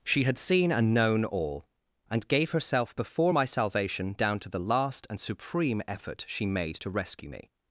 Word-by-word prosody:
She 140 - +3
had 130 -1 +1
seen 180 -2 +6
and 115 -7 +3
known 110 -1 +4
all, 75 -8 -4 0.4
and 115 -1 -2
gave 150 +5 +3
herself 130 -7 +1
before 170 +2 +1
my 140 -5 +3
salvation 100 -4 -1
down 105 -1 0
to - - -11
the 95 - -5
last 130 +8 0
and 105 -2 -8
supreme 140 -12 -2
effort - - -8
she 105 - -3
made 90 -5 -2
to - - -7
rescue - - -4
me. - - -15
115 Hz, 185 wpm, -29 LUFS, 105-140 Hz, 0.4 s, seen